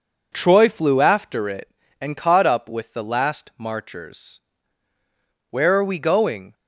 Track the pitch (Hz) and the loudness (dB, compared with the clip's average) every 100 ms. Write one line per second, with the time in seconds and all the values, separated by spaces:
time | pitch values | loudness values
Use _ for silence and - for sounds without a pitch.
0 | _ _ _ - 175 190 226 - 156 131 | _ _ _ -2 4 6 6 2 0 4
1 | 151 202 - 120 104 98 - _ _ _ | 4 2 -2 -6 -6 -8 -12 _ _ _
2 | 139 147 170 180 170 120 - 113 110 117 | -10 -4 2 4 4 0 -4 -10 -8 -10
3 | 107 120 143 151 - _ 113 110 - 92 | -4 -2 -2 -4 -14 _ -8 -8 -10 -16
4 | 80 - - - _ _ _ _ _ _ | -16 -18 -18 -20 _ _ _ _ _ _
5 | _ _ _ _ _ 123 160 196 196 180 | _ _ _ _ _ -2 2 2 0 -2
6 | 151 190 202 104 95 _ | 0 2 0 -4 -12 _